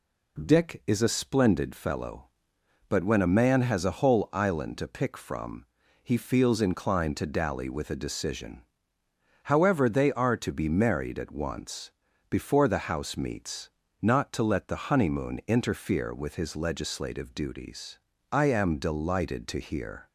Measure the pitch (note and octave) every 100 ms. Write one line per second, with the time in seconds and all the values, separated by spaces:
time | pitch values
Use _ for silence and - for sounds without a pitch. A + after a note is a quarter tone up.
0 | _ _ _ - D2+ D#3+ E3+ - - G#2
1 | A#2 - - C3+ B2 D#2 C2+ - - C2+
2 | A#1+ A1 - _ _ _ _ _ _ G2+
3 | F2+ A2 F2+ G2+ B2 C3 B2 G2 F2+ F2
4 | F#2 A2+ - F#2+ G2+ D#2+ A#1 A#1 D#2 -
5 | F#2 - - A#1 A#1 A#1 - _ _ _
6 | - A#2+ - C3 B2 A2 G2 F2 - F#2
7 | D#2+ D2 E2+ E2+ D#2+ C2 B1+ C2+ D2+ C#2
8 | C#2+ - D#2 B1+ A1+ - _ _ _ _
9 | _ _ _ _ - D3 F#3 F3 B2 G#2
10 | C#3+ A#2 B2+ A2+ - C#2+ D#2 F2 A#2 D#2
11 | B1+ B1 A#1+ C2+ C#2+ A1+ - - - _
12 | _ _ _ G2+ - C#3+ C#3 F#2 - D#2+
13 | C#2+ - B1 A#1 - - - _ _ _
14 | G2+ C3+ - - A2 F#2 - D#2 - C#3+
15 | F2+ C#2+ B1+ C2 - A#2+ A2+ F#2 - E2+
16 | A#1 B1 D2 - D#2+ D2+ E2 D#2 D2+ -
17 | C2+ A#1 B1+ - C#2+ B1+ B1+ - - -
18 | _ _ _ C3+ D3 A2+ F#2+ D2 E2 D2+
19 | D#2+ F#2 D#2+ B1 A#1 C#2+ - D2 G#1+ G1+
20 | -